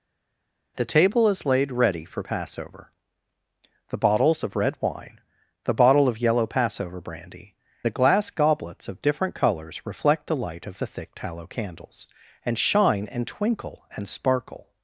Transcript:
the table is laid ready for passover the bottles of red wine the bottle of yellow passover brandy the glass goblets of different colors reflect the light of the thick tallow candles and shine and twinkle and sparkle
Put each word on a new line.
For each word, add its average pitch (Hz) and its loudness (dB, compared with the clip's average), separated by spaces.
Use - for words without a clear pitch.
the 117 -2
table 208 4
is 190 -2
laid 135 2
ready 101 2
for - -8
passover - -8
the - -4
bottles 110 2
of 101 -4
red 120 0
wine - -8
the 123 0
bottle 131 6
of 110 -6
yellow 117 2
passover 95 -2
brandy 85 -14
the 113 -2
glass 143 2
goblets 147 -2
of 95 -10
different 165 -2
colors 82 -2
reflect 151 0
the 156 0
light 85 -6
of 95 -10
the 120 -2
thick - -10
tallow 85 -8
candles 90 -8
and 117 0
shine 123 2
and 120 -4
twinkle - -4
and 104 -4
sparkle - -2